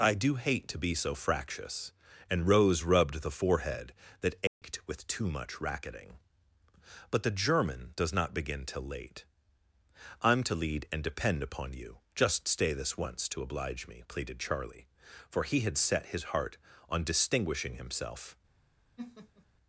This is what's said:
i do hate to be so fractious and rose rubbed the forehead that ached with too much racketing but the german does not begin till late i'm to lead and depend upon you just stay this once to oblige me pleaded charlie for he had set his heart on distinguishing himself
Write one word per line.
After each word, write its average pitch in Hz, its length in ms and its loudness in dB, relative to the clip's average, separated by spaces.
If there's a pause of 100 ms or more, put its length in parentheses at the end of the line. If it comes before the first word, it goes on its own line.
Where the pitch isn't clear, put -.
i 107 140 6
do 131 180 4
hate 127 360 0
to - 100 -6
be 85 160 0
so - 180 -2
fractious - 760 -2 (360)
and 87 200 2
rose 98 340 8
rubbed 82 400 6
the 78 80 -2
forehead 71 640 0 (280)
that - 220 0
ached - 440 -4
with - 180 -8
too 107 240 -2
much 69 320 -6
racketing 67 560 -8 (960)
but 113 100 2
the 117 80 0
german 98 680 0
does 85 160 0
not 87 220 0
begin 69 320 -4
till - 160 -6
late 67 440 -10 (1000)
i'm 120 220 6
to 107 100 2
lead 78 360 -2
and 78 120 -2
depend 73 400 0
upon 65 300 -6
you 60 260 -12 (160)
just - 320 2
stay 82 260 2
this 67 240 -4
once 69 320 -4
to - 140 -6
oblige 67 440 -6
me 62 200 -16
pleaded 64 320 -6
charlie 60 480 -6 (420)
for 170 140 0
he 143 160 0
had 104 180 0
set - 300 0
his - 160 -4 (100)
heart 71 240 -2 (320)
on 85 140 0
distinguishing 80 720 0
himself 62 640 -8 (1300)